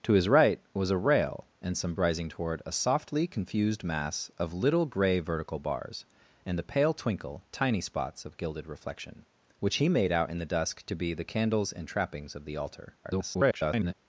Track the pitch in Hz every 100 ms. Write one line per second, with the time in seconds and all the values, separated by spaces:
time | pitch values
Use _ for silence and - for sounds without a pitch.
0 | - 101 90 143 127 90 _ 101 95 95
1 | 117 143 71 - - _ 92 90 87 82
2 | 87 82 80 - 82 82 - - 123 147
3 | - 151 170 - 92 107 107 107 87 78
4 | 73 - - - 85 87 123 165 156 98
5 | 95 92 80 82 78 78 76 67 - -
6 | - _ _ _ 98 87 - 139 151 156
7 | 123 92 67 73 _ - 135 104 - 78
8 | 67 - 78 - 82 76 76 73 - 71
9 | - - - _ _ _ 101 - 151 156
10 | 92 85 76 85 80 85 80 - - 85
11 | 85 82 85 110 110 110 98 - 78 101
12 | 92 76 73 76 76 76 71 - - _
13 | - 95 - 92 135 - 78 110 90 -